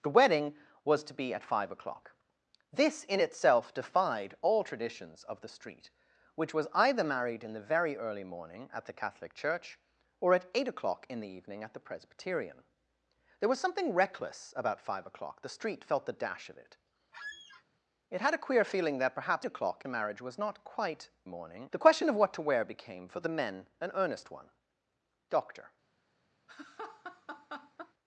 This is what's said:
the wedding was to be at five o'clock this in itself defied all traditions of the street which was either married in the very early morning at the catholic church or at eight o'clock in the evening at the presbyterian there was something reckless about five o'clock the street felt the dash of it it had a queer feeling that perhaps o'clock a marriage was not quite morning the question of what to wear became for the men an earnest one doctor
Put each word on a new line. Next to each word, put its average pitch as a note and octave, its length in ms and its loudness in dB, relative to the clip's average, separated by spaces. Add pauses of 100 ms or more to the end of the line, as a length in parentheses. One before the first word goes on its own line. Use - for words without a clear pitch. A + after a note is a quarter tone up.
the D3 60 0
wedding D3+ 460 6 (280)
was D3 200 4
to C#3+ 100 -16
be B2+ 200 -4
at F#2+ 100 -6
five G2+ 280 0
o'clock - 440 -12 (580)
this C#4+ 300 2
in G3 160 0
itself D3+ 540 4
defied B2+ 680 0
all G#3 220 4
traditions G#2+ 640 -8
of A2 160 -8
the A2+ 60 -14
street - 440 -16 (420)
which D#3+ 200 -2
was D3+ 200 2
either A#3 300 4
married B2 400 -2
in A2 100 -10
the G#2+ 140 -10
very D#3+ 280 2
early G#2+ 280 -6
morning F2 500 -12
at A2 120 -10
the - 80 -12
catholic - 400 -8
church - 440 -4 (420)
or F3+ 140 6
at F3+ 220 2
eight B3+ 120 2
o'clock - 400 -2
in B2 120 -8
the G#2 80 -8
evening G2 360 -12
at A2 100 -14
the - 60 -14
presbyterian A#2+ 840 -8 (760)
there G#3+ 100 2
was C4 100 2
something F#4 340 0
reckless - 640 0
about A#2 260 -2
five F#2+ 240 -4
o'clock - 360 -12
the - 140 -10
street F#3+ 280 -6
felt C#3+ 240 -2
the A#2 120 -8
dash G2+ 300 -6
of - 80 -18
it - 200 -20 (1300)
it F3+ 100 -4
had D4 140 2
a - 100 -8
queer A#3+ 200 4
feeling D#3+ 340 0
that C3 160 2
perhaps E3 320 -2
o'clock - 400 -4
a C3 80 -4
marriage G#2 280 -4
was B2 160 -10
not G#3 260 -6
quite F3 460 -6 (140)
morning F2 480 -12
the - 120 -4
question D#4+ 260 8
of A3+ 60 0
what G#3 180 4
to E3+ 80 -8
wear C3+ 220 4
became F#2 440 -10
for F3 120 -10
the E3 160 -2
men G2 320 -4 (120)
an F#3+ 140 -6
earnest F3+ 380 -2
one - 180 -18 (800)
doctor - 420 -2 (2250)